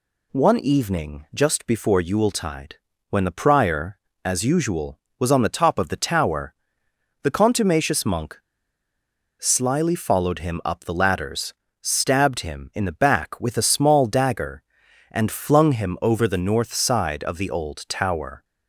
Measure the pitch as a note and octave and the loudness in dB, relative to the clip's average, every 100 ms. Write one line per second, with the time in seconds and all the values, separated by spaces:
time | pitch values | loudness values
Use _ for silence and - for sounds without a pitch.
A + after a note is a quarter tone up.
0 | _ _ _ C#3 D#3+ A#3+ - C#3+ G#2 F2+ | _ _ _ 2 4 4 2 2 2 -4
1 | D2+ D2 - - D3 - - A2 - F#2+ | -4 -12 -12 0 0 0 -2 -2 2 2
2 | E2+ G#2 G#2 - D#2+ C#2 C#2 - _ _ | 2 0 0 -2 -8 -10 -14 -20 _ _
3 | _ G2+ F#2 - D3 C#3+ G2+ D2+ E2+ - | _ -2 -2 0 4 4 4 0 -4 -12
4 | _ _ F#2 F2+ A2+ F3+ C#3 E2 D2 - | _ _ -6 -2 0 0 0 -4 -6 -12
5 | _ _ B2+ C3+ G#2 - E3 - A#2 - | _ _ 2 2 2 2 0 2 -4 -4
6 | - E3 A#2+ D2+ C#2 _ _ _ _ _ | -2 0 0 -2 -6 _ _ _ _ _
7 | _ _ C#3+ - A3 A#3+ G3 D#3+ - D3+ | _ _ -4 2 2 4 2 2 0 -2
8 | A2+ E2+ D#2 - _ _ _ _ _ _ | -2 -4 -6 -14 _ _ _ _ _ _
9 | _ _ _ _ - - B2 C#3+ E3 F3 | _ _ _ _ -2 0 0 0 0 -2
10 | - F#2+ F2+ E2+ E2+ E2+ - E2+ - E2+ | 2 2 2 -2 -6 -4 -6 -6 -6 0
11 | F#2+ F2+ C#2 - - _ _ _ - - | 2 2 -4 -8 -10 _ _ _ -4 -2
12 | - C3 C#3+ B2+ F2 C#2+ C2+ - F#2+ D#2+ | 0 2 2 0 -8 -10 -10 -6 -6 0
13 | C#3 G2+ D2+ - A#2+ A#2 - - D3 D3 | 2 2 -2 -6 -4 -2 0 2 4 4
14 | A#2+ C3 C3 A#2 C#2+ C2+ _ _ _ _ | 4 0 0 -2 -8 -10 _ _ _ _
15 | _ - A2 - - D3 D#3 A#2 G2 F2+ | _ -4 -2 -4 2 4 4 2 -2 -2
16 | A2+ A2 A2+ F#2 F#2 A2+ A#2 - - A#2 | 0 2 0 0 0 -2 -2 -4 0 0
17 | E2 D2 - F2 G2 F2 D2+ C#2+ - - | 0 -4 -8 -6 -4 -4 -6 -10 -12 -4
18 | F#2+ E2+ C2+ C2+ _ _ | -2 -2 -6 -14 _ _